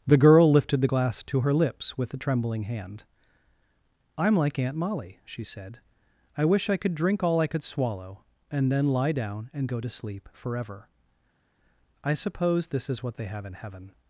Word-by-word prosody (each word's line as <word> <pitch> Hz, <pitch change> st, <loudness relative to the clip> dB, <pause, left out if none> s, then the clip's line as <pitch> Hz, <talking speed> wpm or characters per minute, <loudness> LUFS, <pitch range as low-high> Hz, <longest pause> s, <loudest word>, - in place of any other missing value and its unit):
The 145 Hz, +2 st, +8 dB
Girl 155 Hz, +3 st, +10 dB
lifted 145 Hz, -2 st, +4 dB
the 135 Hz, -, +4 dB
glass 125 Hz, -4 st, 0 dB
to 135 Hz, -2 st, -1 dB
her 140 Hz, +2 st, +2 dB
lips 155 Hz, -4 st, -1 dB
with 125 Hz, -3 st, -4 dB
a 135 Hz, -, -7 dB
trembling 115 Hz, -5 st, -2 dB
hand. 105 Hz, -1 st, -9 dB, 1.1 s
"I'm 215 Hz, +1 st, +4 dB
like 145 Hz, -4 st, 0 dB
Aunt 130 Hz, +2 st, -2 dB
Molly," 160 Hz, -, -5 dB
she 115 Hz, -, -11 dB
said; 100 Hz, +2 st, -12 dB, 0.6 s
"I 150 Hz, -, 0 dB
wish 195 Hz, +6 st, +3 dB
I 200 Hz, -, +2 dB
could 190 Hz, -2 st, -2 dB
drink 180 Hz, +5 st, 0 dB
all 165 Hz, -1 st, +3 dB
I 160 Hz, -, +2 dB
could 155 Hz, -1 st, -5 dB
swallow, 100 Hz, -8 st, -5 dB, 0.3 s
and 140 Hz, -3 st, 0 dB
then 140 Hz, +1 st, +2 dB
lie 135 Hz, +3 st, +1 dB
down 110 Hz, -5 st, -6 dB
and 135 Hz, -3 st, -3 dB
go 125 Hz, -2 st, -4 dB
to 125 Hz, -, -6 dB
sleep 100 Hz, -5 st, -9 dB
forever. 120 Hz, -5 st, -8 dB, 1.1 s
I 145 Hz, +1 st, 0 dB
suppose 170 Hz, -1 st, -1 dB
this 135 Hz, -3 st, -5 dB
is 125 Hz, -1 st, -4 dB
what 120 Hz, -2 st, -7 dB
they 115 Hz, -, -7 dB
have 105 Hz, 0 st, -9 dB
in 95 Hz, -, -12 dB
Heaven." 95 Hz, -1 st, -14 dB
130 Hz, 190 wpm, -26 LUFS, 110-155 Hz, 1.1 s, Girl